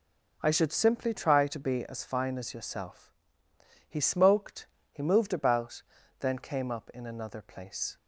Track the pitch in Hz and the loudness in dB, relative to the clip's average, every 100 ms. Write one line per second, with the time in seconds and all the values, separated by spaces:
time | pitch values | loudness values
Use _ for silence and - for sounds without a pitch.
0 | _ _ _ _ 156 156 156 - 220 233 | _ _ _ _ 0 2 0 4 2 2
1 | 233 220 - 147 143 139 139 127 - 127 | -2 -2 4 4 4 -2 -2 -2 -4 -10
2 | - 127 131 127 120 117 - 107 92 - | -4 -2 -2 -4 -8 -10 -8 -8 -8 -12
3 | _ _ _ _ _ _ _ _ _ 151 | _ _ _ _ _ _ _ _ _ -4
4 | - 180 190 208 - - - _ _ - | -2 6 6 6 0 -18 -18 _ _ -6
5 | 147 202 208 175 127 120 117 - _ _ | 2 2 2 0 2 2 -2 -14 _ _
6 | _ _ 131 131 - 139 127 117 - 131 | _ _ -4 -4 -4 -6 -4 -6 -10 -12
7 | 120 117 110 110 - - 95 - - - | -10 -8 -8 -10 -14 -16 -14 -10 -10 -10